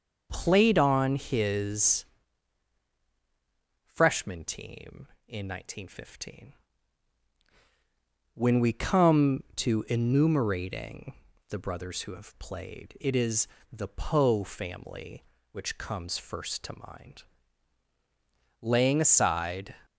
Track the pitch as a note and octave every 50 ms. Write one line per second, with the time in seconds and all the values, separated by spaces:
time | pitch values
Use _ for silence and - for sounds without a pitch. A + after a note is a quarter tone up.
0 | _ _ _ _ _ _ - - - E3 F3+ G3+ A3 A3+ G#3 E3+ C#3+ C#3 C3+ C3+
1 | C3+ C3+ C3+ C3+ - - C3+ A#2 G#2 G2+ G2+ G#2 G2+ G2+ G#2 G#2 - - - -
2 | - _ _ _ _ _ _ _ _ _ _ _ _ _ _ _ _ _ _ _
3 | _ _ _ _ _ _ _ _ _ _ _ _ _ _ _ _ _ _ _ -
4 | C3 C#3 - - - - F2+ E2+ D#2+ - - - - - - - - - - -
5 | C3+ _ - _ _ _ A#2 G#2+ G2+ F#2+ F#2 F2+ - - - A2 F#2+ F#2+ - -
6 | A2 - - - - - - - - B2+ - _ _ _ _ _ _ _ _ _
7 | _ _ _ _ _ _ _ _ _ _ _ _ _ _ _ _ _ _ _ _
8 | _ _ _ _ _ _ _ - A#2 A#2+ A#2+ B2 A#2+ A#2 A2+ - - - - F#3+
9 | F3 E3 D#3 D3+ D3 C#3 C3 - - _ - - - B2 A2+ A2 - - A#2+ A#2
10 | A#2 A#2+ B2+ C#3 D3+ D#3+ D#3 C#3+ A#2+ G#2 F#2+ F2+ F2+ F#2+ - - A1+ G#1+ - -
11 | - - - - _ - _ _ _ _ - F#2+ - G2 F2+ F2 F2+ F#2 F2+ -
12 | - - F#2 G2+ G#2 - _ - - - F#2 F2 F2+ F#2+ F#2 - - - - -
13 | - C3+ B2+ B2+ A#2+ A2+ A2+ A2 - - - _ - _ - G#2+ G#2 - _ -
14 | - - - D3+ C#3 B2+ A2+ G#2 G2 - - - G2+ F2 F#2 F#2+ - G1+ G1+ -
15 | - F#2 A2 - _ _ _ _ _ _ - G#2 - - - - - - A2 F#2
16 | E2+ F2 - - - - - E2+ - - - - - - - - - - - -
17 | - - - - - _ _ _ _ _ _ _ _ _ _ _ _ _ _ _
18 | _ _ _ _ _ _ _ _ _ _ _ _ - A2+ A#2+ A#2+ B2+ C3 C#3+ D#3
19 | D#3+ - - - A#2+ F2+ E2 E2+ E2+ E2+ F2+ F#2+ G2 - - - - _ _